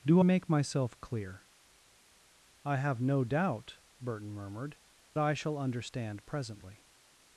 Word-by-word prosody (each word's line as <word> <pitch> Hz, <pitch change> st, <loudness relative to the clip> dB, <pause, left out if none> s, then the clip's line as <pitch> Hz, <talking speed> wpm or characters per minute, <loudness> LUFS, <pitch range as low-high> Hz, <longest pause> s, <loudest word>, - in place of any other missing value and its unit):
Do 165 Hz, +6 st, +9 dB
make 185 Hz, -1 st, +6 dB
myself 140 Hz, -5 st, +2 dB
clear? 95 Hz, -5 st, -7 dB, 1.2 s
"I 145 Hz, 0 st, +1 dB
have 135 Hz, -2 st, 0 dB
no 135 Hz, 0 st, +4 dB
doubt," 150 Hz, +10 st, 0 dB, 0.2 s
Burton 105 Hz, -4 st, -6 dB
murmured, 105 Hz, +8 st, -9 dB, 0.4 s
"I 150 Hz, 0 st, +4 dB
shall 150 Hz, +2 st, -2 dB
understand 120 Hz, -5 st, -4 dB
presently." 110 Hz, -8 st, -8 dB
130 Hz, 115 wpm, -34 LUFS, 110-145 Hz, 1.2 s, Do